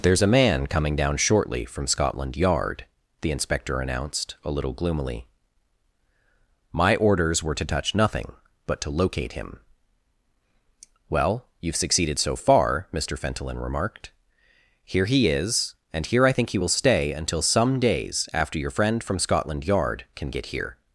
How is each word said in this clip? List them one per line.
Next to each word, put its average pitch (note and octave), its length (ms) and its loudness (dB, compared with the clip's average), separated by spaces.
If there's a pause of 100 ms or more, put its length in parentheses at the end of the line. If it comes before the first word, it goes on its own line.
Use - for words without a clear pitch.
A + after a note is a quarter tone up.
"There's F2+ 220 4
a G2 40 4
man G2+ 400 4
coming D2+ 280 0
down D2 220 0
shortly C#2+ 460 2
from - 220 -8
Scotland C2 500 -2
Yard," D2+ 500 0 (360)
the E2+ 80 -2
inspector C#2 520 -2
announced, C2 600 -6
a D2+ 60 -6
little C#2 240 -4
gloomily. C2+ 540 -4 (1400)
"My F2+ 240 4
orders F2 480 4
were D#2 100 -2
to D2+ 120 -2
touch D2+ 280 -2
nothing, F#2+ 400 0 (320)
but - 160 -4
to - 80 -6
locate D2+ 440 0
him." G1+ 260 -12 (1500)
"Well, D#2+ 380 0 (140)
you've E2 160 -4
succeeded D#2+ 420 0
so C#2 180 -2
far," D2+ 560 2
Mister D2+ 240 -4
Fentolin C2 460 -6
remarked. C#2 500 -6 (720)
"Here F#2 220 0
he B2 220 4
is, D#2+ 480 0 (180)
and D#2+ 140 -4
here B2 180 4
I C3 60 6
think B2 220 0
he G#2+ 80 0
will F2 120 0
stay D2+ 440 2
until D#2 280 -4
some B2+ 380 2
days F2+ 540 0
after D#2+ 260 -2
your C#2+ 120 -2
friend A2 320 0
from F#2+ 180 -2
Scotland D2+ 460 -2
Yard D#2 380 0 (100)
can C#2+ 160 -6
get - 180 -6
here." - 300 -8 (180)